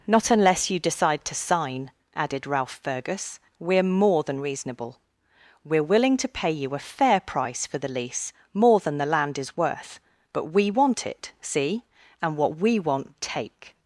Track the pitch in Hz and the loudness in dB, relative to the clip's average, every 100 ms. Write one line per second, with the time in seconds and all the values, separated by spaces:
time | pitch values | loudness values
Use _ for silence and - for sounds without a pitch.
0 | - 220 - 226 190 185 - 180 165 - | 4 2 4 4 6 4 -2 -2 -2 0
1 | 165 151 - - - 175 143 131 135 _ | 0 0 -4 -8 -2 -2 -2 -6 -10 _
2 | _ - 147 139 139 143 127 - 156 127 | _ -6 -4 -6 -2 -4 -4 -8 -6 -6
3 | 127 190 - - _ _ 170 185 185 185 | -6 -8 -8 -14 _ _ 0 2 2 4
4 | 208 165 143 139 143 139 135 123 117 - | 4 2 0 -4 -6 -6 -8 -8 -10 -12
5 | _ _ _ _ _ _ 147 156 151 208 | _ _ _ _ _ _ -2 0 4 4
6 | 262 262 247 - 175 156 135 139 - - | 4 2 -2 -2 -4 -2 -4 -6 -10 0
7 | 269 190 - 147 123 127 - 143 139 127 | 4 4 2 -4 -4 -6 -6 -6 -4 -4
8 | 123 - - _ _ 196 240 208 160 147 | -6 -8 -10 _ _ 4 6 6 2 -2
9 | 143 156 143 139 135 - 156 - - - | 0 0 0 -4 -8 -2 -2 -2 -12 -20
10 | _ _ _ 151 - 180 202 208 285 233 | _ _ _ -6 0 0 2 2 2 2
11 | - - - _ - 151 143 220 _ _ | -4 -10 -16 _ -4 -2 0 -4 _ _
12 | - _ 170 151 147 156 214 226 156 135 | -20 _ -4 0 0 2 2 2 0 -2
13 | 135 _ - 147 107 _ - _ | -4 _ -8 -6 -8 _ -20 _